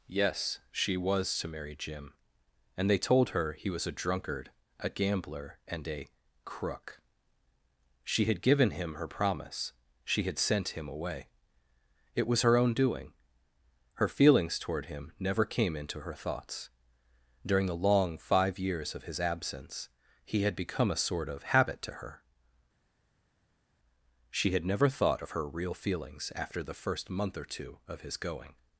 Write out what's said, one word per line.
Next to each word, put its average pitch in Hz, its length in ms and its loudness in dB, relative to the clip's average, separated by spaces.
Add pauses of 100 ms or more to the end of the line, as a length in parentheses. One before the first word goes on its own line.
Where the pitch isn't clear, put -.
Yes, 95 520 0 (120)
she - 260 0
was 95 420 0
to - 80 -6
marry 76 280 -8
Jim, 73 380 -10 (640)
and 95 140 2
they 101 80 6
told 127 320 4
her 78 240 0
he - 160 -6
was 85 180 -2
a 82 40 -2
drunkard, 80 600 -4 (280)
a 87 100 -4
gambler, 87 800 -2
and 78 200 -6
a 73 200 -6 (360)
"crook." - 580 -6 (1000)
She - 220 0
had 101 160 0
given 135 300 6
him 82 240 -4
her 80 120 -4
promise; - 680 -2 (300)
she - 200 0
had 92 160 -2
sent 104 300 0
him 78 180 -6
away. 76 400 -6 (880)
It 113 120 2
was 117 140 4
her 120 180 6
own 123 160 4
doing. 107 400 0 (800)
Her 107 120 2
feelings 123 520 6
toward 76 260 -4
him 73 340 -10
never 95 260 2
came 90 300 0
into 76 260 -6
her 80 120 -8
thoughts. - 560 -8 (760)
During 98 200 4
the 87 100 0
long 92 420 4
five 95 420 2
years 90 360 -2
of 80 80 -8
his 82 160 -8
absence 85 720 -4 (360)
he 104 180 0
had 101 140 0
become 98 340 0
a 82 60 0
sort 82 320 -2
of 71 140 -8
habit - 380 2
to - 120 -8
her. - 280 -12 (2000)
She - 200 0
had 87 140 0
never 104 240 2
thought 87 320 0
of 71 100 -10
her 78 160 -4
real 87 280 -6
feelings 76 600 -6
after 87 280 -6
the 76 100 -8
first - 380 -6
month 95 260 -4
or 76 80 -8
two - 440 -12
of 82 140 -10
his 73 140 -8
going. 82 400 -8 (240)